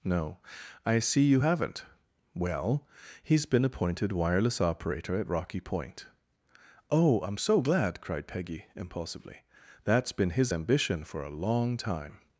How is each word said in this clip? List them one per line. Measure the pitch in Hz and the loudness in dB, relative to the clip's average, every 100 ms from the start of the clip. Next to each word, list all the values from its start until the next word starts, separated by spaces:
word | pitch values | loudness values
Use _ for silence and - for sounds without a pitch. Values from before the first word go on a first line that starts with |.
No, | 98 90 78 - - - - - | 0 0 -2 -8 -18 -18 -18 -8
I | 117 113 | 0 0
see | 110 143 | 2 4
you | 143 131 | 6 6
haven't. | 151 170 73 - - _ _ _ _ | 4 2 -2 -6 -18 _ _ _ _
Well, | - 87 76 87 147 _ - - - | -4 -2 0 0 0 _ -20 -20 -20
he's | - 156 - | 0 2 4
been | 123 | 2
appointed | 131 - 90 87 101 | 2 0 -2 0 -2
wireless | 92 85 90 117 - | 0 2 2 2 2
operator | 87 82 - 73 - 92 | 0 0 -4 -6 -4 -4
at | 90 | -2
Rocky | 85 85 92 | -4 -4 -10
Point." | - 90 65 - - _ _ _ _ - - - _ | -4 -6 -6 -14 -20 _ _ _ _ -20 -20 -20 _
"Oh, | 151 170 110 | 4 4 4
I'm | 90 101 | 0 -4
so | - 214 | 2 2
glad," | 131 175 98 - | 4 2 0 -2
cried | - 78 - | -6 -6 -4
Peggy, | 98 87 80 - - | -8 -6 -10 -10 -12
impulsively; | 90 87 82 - - - _ _ - - | -10 -8 -8 -10 -16 -20 _ _ -20 -8
"that's | - 117 - | 0 2 0
been | - 92 | 0 0
his | 85 127 | 2 2
ambition | 82 80 143 - 82 | 0 2 0 2 -4
for | 73 80 | -4 -8
a | 71 | -8
long | 76 98 120 120 120 | -4 -2 0 0 -2
time." | 113 82 73 - _ | -4 -6 -8 -18 _